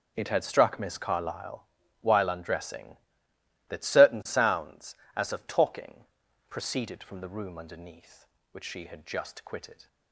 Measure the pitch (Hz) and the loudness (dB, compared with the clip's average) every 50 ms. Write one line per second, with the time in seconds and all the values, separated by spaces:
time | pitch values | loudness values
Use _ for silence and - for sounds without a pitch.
0 | _ _ _ - 107 - 110 95 - - - 143 123 104 - - 104 90 - - | _ _ _ -8 -4 0 0 -2 -2 2 6 6 6 6 4 -4 -8 -8 -8 -8
1 | - - 92 87 87 82 82 87 98 95 - - _ _ _ _ _ _ _ _ | -4 -2 -2 -2 -2 -4 -6 -8 -12 -14 -14 -16 _ _ _ _ _ _ _ _
2 | - 113 107 101 98 92 90 90 87 - 92 78 - - - 58 50 - - _ | 2 4 6 6 6 2 -2 -4 -2 -2 -2 -2 -2 -8 -12 -12 -12 -16 -20 _
3 | _ _ _ _ _ _ _ _ _ _ _ _ _ _ - - - - - 147 | _ _ _ _ _ _ _ _ _ _ _ _ _ _ -8 -8 -6 4 10 10
4 | 139 - 120 110 - - - 127 117 110 95 85 76 - - - - - - _ | 10 10 8 -4 -8 -2 0 2 4 4 2 2 -2 -8 -16 -18 -20 -20 -20 _
5 | - - _ 104 101 - 107 92 - - - - 156 - - - - - - - | -20 -10 _ -6 -4 -4 -4 -8 -8 -2 2 2 2 2 0 -14 -14 -14 -20 -20
6 | - _ _ _ _ _ _ _ _ _ - 117 - - - 131 117 101 92 - | -20 _ _ _ _ _ _ _ _ _ -10 -8 -8 -4 -4 -4 -4 -4 -10 -12
7 | - - 104 92 92 90 95 107 104 92 87 82 82 80 85 82 87 87 82 82 | -12 -14 -12 -10 -10 -10 -8 -8 -8 -8 -10 -12 -12 -12 -14 -14 -14 -16 -18 -20
8 | - - - - - _ _ _ _ _ _ 95 - - - 92 82 - - 78 | -20 -20 -20 -20 -20 _ _ _ _ _ _ -14 -14 -12 -12 -12 -12 -12 -14 -16
9 | 78 - - 92 76 - - - _ - - 87 - - - _ - _ _ _ | -12 -6 -6 -6 -6 -6 -14 -18 _ -10 -10 -10 -10 -14 -20 _ -20 _ _ _
10 | _ _ | _ _